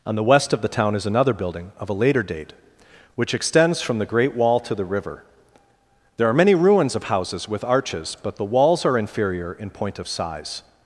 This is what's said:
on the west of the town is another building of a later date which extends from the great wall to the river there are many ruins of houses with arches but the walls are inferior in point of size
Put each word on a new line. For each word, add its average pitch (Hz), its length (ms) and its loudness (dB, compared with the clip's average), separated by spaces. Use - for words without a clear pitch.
on 110 100 -4
the 107 80 -2
west 135 280 6
of 120 100 0
the 110 60 -2
town 107 280 0
is 98 100 -4
another 117 280 2
building 90 460 -6
of 101 100 -8
a 98 100 -4
later 127 240 2
date 80 300 -8
which 120 200 -2
extends 165 460 2
from 117 180 -4
the 104 60 -2
great 117 300 0
wall 117 240 2
to 120 140 -6
the 101 120 -4
river 87 380 -6
there 117 100 2
are 113 60 2
many 185 220 6
ruins 175 400 4
of 107 100 -4
houses 95 420 -4
with 104 160 -4
arches 120 600 -2
but 104 140 -6
the 107 80 -4
walls 135 380 2
are 135 140 2
inferior 92 560 -4
in 104 160 -10
point 101 300 -6
of 90 80 -10
size 80 560 -8